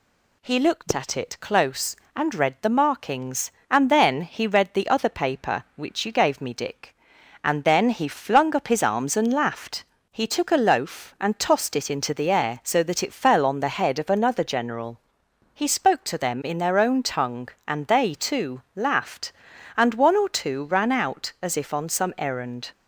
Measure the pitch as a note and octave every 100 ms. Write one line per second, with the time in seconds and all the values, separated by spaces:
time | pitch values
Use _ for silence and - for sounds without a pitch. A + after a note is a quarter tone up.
0 | _ _ _ _ - B3 D4+ - - C#3
1 | - C3+ - - - G3+ C#3 C3+ - -
2 | _ - D#4 G3+ C3+ C3 A3 B3 D4 C4+
3 | - C3 B2+ B2+ - _ _ C4+ C4 -
4 | E3+ C3 F3 - A3 G3 G3 F#3+ - C#4
5 | - - C3+ C3+ - G#2+ - - D3+ -
6 | A3 A#3 E3+ C#3 B2+ A#2 A#2 - - _
7 | _ _ - - D3 D3+ D3+ D#3+ A#3 A3
8 | D3 - - A#3+ D#4+ D4 - A#3 A#2 A2
9 | C3+ G#3+ A#3 C4+ B3+ - - - - _
10 | _ - A3 - F4 D#4+ G#3+ B2+ C#3 -
11 | - _ G3+ G#3+ - D#4 - D3 - C#3+
12 | C3+ D3 D3+ F#3+ A2+ B2 - F3 E3 F3
13 | F3+ - C4 G3+ C3+ C#3 C#3 - E3+ C3+
14 | D#3 G#3 A#3 A#3 D#3+ C3 A#2 A#2 A#2 A#2
15 | _ _ _ _ _ _ D4 - F#4+ E4+
16 | - D#3+ C3 B2 C#3+ E3+ F3 F#3+ A#3 C4
17 | B3 - B2+ A#2+ B2 _ - D3+ C#3+ A#3+
18 | A3+ C#3+ - C#4+ D3+ B2+ _ F#3+ C4 G3+
19 | - - - _ - - - - A#3+ A3
20 | D4 G4+ G4+ - D3+ C3+ D3 F#3 A3 B3+
21 | C#3+ - - _ F3+ D#3 C#3 D3 D#3+ -
22 | F3+ - D3 B2+ B2 B2 - _